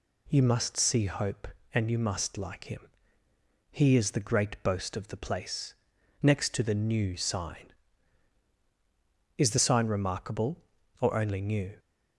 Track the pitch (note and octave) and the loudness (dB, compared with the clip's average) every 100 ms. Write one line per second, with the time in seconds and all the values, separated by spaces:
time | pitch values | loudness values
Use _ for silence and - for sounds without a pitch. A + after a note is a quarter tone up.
0 | _ _ - C#3+ B2+ A#2 - - - A#2+ | _ _ 2 4 4 2 -2 -2 0 2
1 | G2 - G2+ - - - _ B2 A2+ A#2 | 0 -2 -4 -4 -12 -14 _ 0 0 0
2 | A2+ F#2+ - - F2+ - - A2+ - _ | 0 -2 -4 -6 -8 -10 -12 -12 -12 _
3 | _ _ _ _ _ _ _ - C#3+ B2+ | _ _ _ _ _ _ _ 2 6 6
4 | G#2 A#2 G#2 A2+ G#2 - G2+ F#2 - A2 | 4 -4 0 0 0 -2 -2 -2 -4 -8
5 | G2 - - F#2+ - - - - _ _ | -10 -12 -6 -6 -6 -10 -10 -16 _ _
6 | _ _ - - - - A2+ G#2 A2 A2+ | _ _ 2 2 0 -2 0 0 0 0
7 | G2 F2+ - G2 E2 D#2 - _ _ _ | 0 -2 -4 -4 -6 -10 -20 _ _ _
8 | _ _ _ _ _ _ _ _ _ _ | _ _ _ _ _ _ _ _ _ _
9 | _ _ _ - C3+ B2+ - B2 A2+ G2+ | _ _ _ 0 0 2 4 4 2 0
10 | F#2+ F2+ - G#2+ A2+ F3 _ _ _ _ | 0 -4 -6 -2 -2 -4 _ _ _ _
11 | B2+ A2 G#2+ F#2+ G2+ G#2+ F#2 - _ _ | 0 2 0 -2 -2 -4 -4 -12 _ _
12 | _ | _